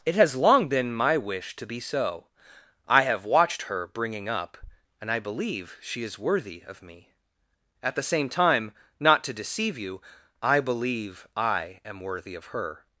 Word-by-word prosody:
It 165 - 0
has 185 -10 +6
long 215 - +6
been 130 -3 0
my 140 +8 +3
wish 100 -9 -6
to - - -10
be 115 +2 -7
so. 120 - -3 0.6
I - - +8
have - - -1
watched - - +4
her 90 - -5
bringing 110 -1 -6
up, 90 -7 -4 0.4
and 110 +1 -5
I 115 - +1
believe 105 -4 -6
she 120 - -7
is 110 -3 -7
worthy 135 - -2
of 95 - -15
me. 85 -1 -22 0.7
At - - -2
the - - -2
same 155 -5 +1
time, 130 -8 +3 0.3
not 155 -1 +7
to 130 - -4
deceive 210 - -2
you, 95 -2 -9 0.4
I 140 +5 +5
believe 120 -6 -4
I 95 -1 -2
am 105 -3 -12
worthy 95 -1 -8
of - - -12
her. - - -7
115 Hz, 175 wpm, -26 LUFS, 100-140 Hz, 0.7 s, I